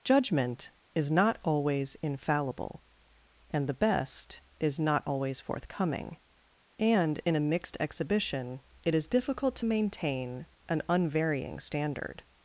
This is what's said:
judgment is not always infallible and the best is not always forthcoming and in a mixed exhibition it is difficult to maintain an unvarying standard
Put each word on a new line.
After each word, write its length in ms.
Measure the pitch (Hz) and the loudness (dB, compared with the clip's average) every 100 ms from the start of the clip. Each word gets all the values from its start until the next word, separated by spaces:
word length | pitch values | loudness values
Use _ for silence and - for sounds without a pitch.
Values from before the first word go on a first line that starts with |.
judgment 680 | - 277 262 151 123 123 - _ _ | 6 4 6 2 2 -2 -12 _ _
is 160 | 165 143 | -2 2
not 260 | 160 202 - | 4 4 2
always 520 | 165 151 143 139 139 - | 0 2 2 0 -4 -4
infallible 800 | 156 139 - 147 139 - 65 - _ _ _ _ _ _ - | -4 -4 0 0 0 -4 -8 -8 _ _ _ _ _ _ -4
and 180 | 151 139 | -2 -2
the 40 | |
best 680 | 135 220 190 - - - - _ _ | 2 2 2 -2 -10 -10 -12 _ _
is 200 | 156 139 | -2 2
not 240 | 156 147 | 2 2
always 340 | - 139 135 131 | 0 -2 -2 -4
forthcoming 800 | - - - - 180 - - - _ _ _ _ _ - | -6 -8 -8 -2 -2 -2 -6 -12 _ _ _ _ _ 0
and 420 | 220 220 165 151 - | 2 4 2 0 0
in 100 | 156 | 2
a 40 | |
mixed 360 | 151 170 - - | 2 0 -4 -4
exhibition 800 | 151 - 156 208 - 135 123 131 - - 170 | -4 -2 0 0 0 -4 -6 -10 -14 -4 0
it 80 | |
is 120 | 160 151 | 0 2
difficult 500 | 247 262 262 269 254 | 0 2 -2 -2 0
to 100 | |
maintain 840 | 226 220 208 - 151 131 127 127 156 _ - | 0 0 0 -2 -2 -2 -4 -8 -12 _ -2
an 140 | 156 - | -2 2
unvarying 680 | 180 165 156 160 143 - 143 | 2 2 2 2 0 -4 -6
standard 640 | - 151 147 139 - - - _ | -4 -2 -2 -4 -8 -10 -18 _